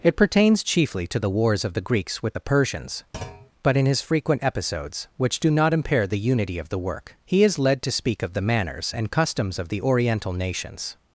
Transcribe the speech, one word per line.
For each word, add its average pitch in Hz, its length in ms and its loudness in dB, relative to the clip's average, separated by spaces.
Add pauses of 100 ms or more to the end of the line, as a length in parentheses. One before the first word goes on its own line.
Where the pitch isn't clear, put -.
It 170 120 4
pertains 208 480 4
chiefly 113 440 0
to - 120 -4
the 104 100 0
wars 104 340 2
of 92 120 -4
the 95 120 -4
Greeks - 360 -2
with 113 100 -4
the - 160 -8
Persians; 135 560 0 (600)
but 131 140 2
in 135 100 4
his 139 140 2
frequent 156 420 0
episodes, - 640 -4 (100)
which 127 220 0
do 160 120 4
not 151 200 4
impair 143 360 0
the 101 100 -2
unity 104 400 0
of 80 120 -8
the 98 100 -4
work, 90 360 -8 (100)
he 190 180 4
is 208 140 2
led 127 240 2
to 135 100 -4
speak - 300 -2
of 90 100 -4
the 95 100 -2
manners 98 540 -2
and 113 160 -4
customs 127 460 0
of 87 100 -6
the 101 140 -4
Oriental 120 500 2
nations. - 640 -6 (240)